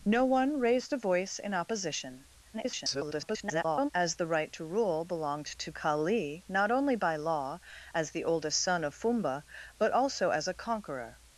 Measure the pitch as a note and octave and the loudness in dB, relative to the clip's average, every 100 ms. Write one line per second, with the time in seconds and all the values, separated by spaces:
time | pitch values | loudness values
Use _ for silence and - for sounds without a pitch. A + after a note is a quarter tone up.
0 | G3+ A#3 C4 C4 C4+ D4 A#3 B3 - C#4+ | 4 4 6 4 4 2 4 4 2 -2
1 | G3 F3+ F#3+ - G3+ F#3+ - A3+ F3 - | 2 2 2 -6 -2 -2 -2 -2 -2 -4
2 | C3 B2+ - - - A3 B3 - - C3+ | -8 -14 -20 -20 -12 -6 -4 -4 -4 -4
3 | D3+ D3+ - G#3+ G3+ D#3 D#3+ D#3 C#4+ F3+ | -2 -4 -4 -4 -2 0 2 2 2 2
4 | F3 - E3 D#3+ D#3 - D#3+ G3 G#3+ D#3+ | 0 0 0 0 -2 -6 -4 0 2 0
5 | E3+ E3+ D3+ D3 D3 - - D3+ D#3+ D3+ | -2 -2 -2 -2 -6 -8 -10 -2 0 2
6 | D#3 A#3 D3 D#3+ - F#3+ G#3 B3+ C#4+ A#3 | 2 2 0 -8 -2 0 4 4 2 2
7 | F3+ D#3 D#3 D#3 C3+ E3 - - - E3+ | 2 0 0 0 -2 -6 -12 -18 -4 -2
8 | D3+ E3+ - E3 D#3 - - F3+ D3 - | -2 -2 0 2 2 0 2 0 0 0
9 | A3+ A#3+ D#3 C3+ - - - - G#3+ A3+ | 0 2 0 -2 -8 -18 -18 0 2 4
10 | C4+ - F#3 D3+ F3+ F3+ A3+ A3 G3+ C3+ | 2 2 2 2 -2 -6 -4 -4 -4 -8
11 | A2+ - - | -8 -12 -20